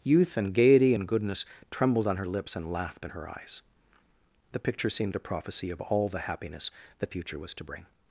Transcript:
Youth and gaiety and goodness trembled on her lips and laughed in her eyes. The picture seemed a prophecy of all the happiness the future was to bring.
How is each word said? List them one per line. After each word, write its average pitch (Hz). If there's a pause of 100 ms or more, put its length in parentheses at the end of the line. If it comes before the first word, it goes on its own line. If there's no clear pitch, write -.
Youth 165
and 98
gaiety 127
and 98
goodness 104 (260)
trembled 117
on 95
her 95
lips 95
and 82
laughed 87
in 85
her 80
eyes. - (920)
The -
picture 117
seemed 101
a 98
prophecy -
of 82
all 104
the 92
happiness 80 (280)
the -
future 80
was 82
to -
bring. 73 (260)